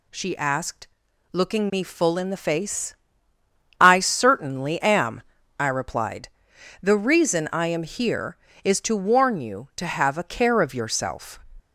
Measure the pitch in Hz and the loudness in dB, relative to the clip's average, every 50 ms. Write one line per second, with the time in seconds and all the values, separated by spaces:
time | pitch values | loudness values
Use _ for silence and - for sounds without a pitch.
0 | _ _ - - - 190 - - 143 143 139 151 170 - - _ - _ _ _ | _ _ -12 -8 -6 -6 -4 -2 -2 -2 -2 -2 -4 -8 -12 _ -20 _ _ _
1 | _ _ _ _ _ _ - 175 185 - - 214 208 202 196 190 175 - - - | _ _ _ _ _ _ -2 -2 0 0 0 -2 -2 -2 -2 -4 -6 -6 -2 0
2 | 175 165 170 185 180 190 196 - - 175 151 156 202 202 - - - - - _ | 0 0 2 0 -4 -6 -8 -4 -2 -2 -2 -2 -2 -4 -6 -8 -8 -10 -12 _
3 | _ _ _ _ _ _ _ _ _ _ _ _ _ _ _ _ 175 185 180 190 | _ _ _ _ _ _ _ _ _ _ _ _ _ _ _ _ 8 8 8 8
4 | 185 - - - - 151 135 - 160 135 135 131 135 143 165 - - 214 214 185 | 4 -2 -2 4 4 4 4 4 -2 -8 -6 -6 -4 -4 -4 0 2 2 2 2
5 | 127 117 110 113 - _ _ _ _ _ _ - 143 139 131 131 127 - - 120 | 2 -2 -6 -10 -18 _ _ _ _ _ _ -2 -2 0 0 -2 -6 -4 -2 -2
6 | 110 101 98 101 - - _ _ _ _ _ - - - - - - 190 208 208 | -2 -2 -6 -10 -16 -18 _ _ _ _ _ -20 -20 -20 -20 -4 0 0 2 2
7 | 202 254 311 339 330 240 - 165 156 - - 165 170 170 170 165 165 156 - - | 2 2 4 4 2 2 0 -2 -2 -2 -2 -2 -2 -2 -2 -4 -6 -8 -6 -4
8 | 247 220 143 92 90 120 - _ _ _ _ - _ 190 196 - - - 226 202 | -2 -2 -2 -2 -4 -8 -10 _ _ _ _ -4 _ 0 0 0 0 -2 -4 -2
9 | 185 202 233 262 269 254 226 165 123 110 98 95 131 _ _ - 180 160 - 165 | 0 2 4 4 4 2 0 -4 -6 -8 -8 -10 -12 _ _ -8 -8 -6 0 0
10 | 143 139 139 165 175 _ - - 247 240 240 220 170 135 - 123 113 110 - - | 0 0 0 -2 -8 _ -2 0 2 2 4 2 2 0 -2 -6 -4 -4 -4 -4
11 | - 90 - - - - - - - - - - _ _ | -4 -6 -6 -8 -14 -18 -20 -20 -20 -20 -20 -20 _ _